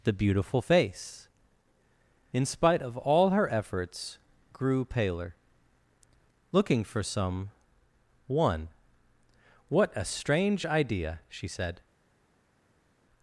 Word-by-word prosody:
The 110 - +2
beautiful 100 +5 +1
face, 165 - +1 1.1
in 130 +2 +1
spite 165 +6 +3
of 125 -2 -9
all 160 +9 +5
her 200 0 +3
efforts, 95 -5 -5 0.3
grew 130 0 0
paler. 90 -8 -3 1.2
"Looking 170 - +3
for 105 +2 -4
some 95 0 -4 0.7
one! 80 +1 +1 1.0
What - - +3
a - - -3
strange 180 +4 +1
idea!" 110 - -1
she - - -10
said. 90 0 -6
120 Hz, 95 wpm, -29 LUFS, 95-155 Hz, 1.2 s, all